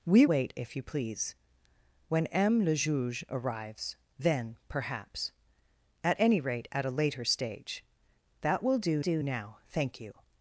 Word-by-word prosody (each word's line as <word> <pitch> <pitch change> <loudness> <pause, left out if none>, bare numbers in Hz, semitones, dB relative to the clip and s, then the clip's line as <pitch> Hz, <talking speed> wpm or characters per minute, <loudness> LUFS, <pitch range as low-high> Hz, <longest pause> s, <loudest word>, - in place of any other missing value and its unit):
"We 215 +11 +10
wait, 135 - +2
if 120 +1 -8
you 135 - -3
please. 120 -7 -3 0.7
When 160 0 +2
M. 210 +4 +4
le 160 -3 +4
Juge 140 -5 0
arrives, 110 - -5 0.2
then, 125 -9 +1
perhaps; - - -4 0.7
at 175 +1 +4
any 220 -3 +6
rate, 120 -5 -3
at 140 -1 -1
a - - 0
later 145 -2 0
stage. - - -1 0.6
That - - +2
will 260 +1 +3
do 160 -9 +1
do 160 0 +1
now, 115 -6 -4
thank 135 -7 -2
you." 105 -3 -12
140 Hz, 150 wpm, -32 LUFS, 120-170 Hz, 0.7 s, We